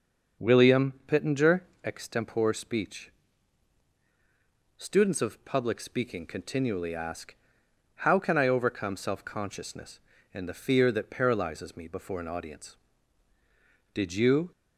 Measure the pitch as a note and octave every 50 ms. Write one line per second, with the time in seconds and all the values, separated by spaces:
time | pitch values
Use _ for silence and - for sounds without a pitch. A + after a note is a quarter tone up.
0 | _ _ _ _ _ _ _ _ G2 A2 B2 B2 B2+ B2+ B2+ C3+ C3+ C3+ C3 -
1 | _ - D3+ D3 - D3+ C#3+ C3 D3 D#3+ F3 F#3 F3+ _ _ _ - G#2+ - -
2 | - - - A#2 A2 - - A#2 A2 A2 G#2+ - - _ A#2+ A2 F#2 - - -
3 | - - _ _ _ _ _ _ _ _ _ _ _ _ _ _ _ _ _ _
4 | _ _ _ _ _ _ _ _ _ _ _ _ _ _ _ _ - - - F#3+
5 | G#3+ G3 E3 - C3 G#2+ - _ _ - - C3+ A#2+ A#2 G2 - - - _ B2+
6 | A2+ - - F2+ D#2+ - - G2 - - - C3+ C3 B2 G#2 F2+ F2 E2+ E2 E2
7 | E2 E2 E2 - - - - _ _ _ _ _ _ _ _ _ _ _ _ -
8 | - D#3 F3 G3 - - E3+ D3+ C3+ B2+ B2+ B2+ A#2+ A#2+ - - A2 G2+ G2 -
9 | - A2 G2 - - - - G#2+ G2+ G2 - - - - - - - - - _
10 | _ _ _ _ _ _ - G2+ F#2 E2+ F2+ - - - C3+ B2+ B2+ B2 G#2+ G#2+
11 | G2 _ - - B2+ B2+ A#2+ G2+ F2+ E2 D#2 - F2 E2+ - - E2 E2 F#2+ F#2
12 | - - G2+ F2 E2+ E2 E2+ F2 - D#2 D2 - - - - _ _ _ _ _
13 | _ _ _ _ _ _ _ _ _ _ _ _ _ _ _ _ _ _ _ G#2
14 | G2+ F2 F2 G2+ A#2 B2 C3+ D3 E3+ F3+ _ _ _ _ _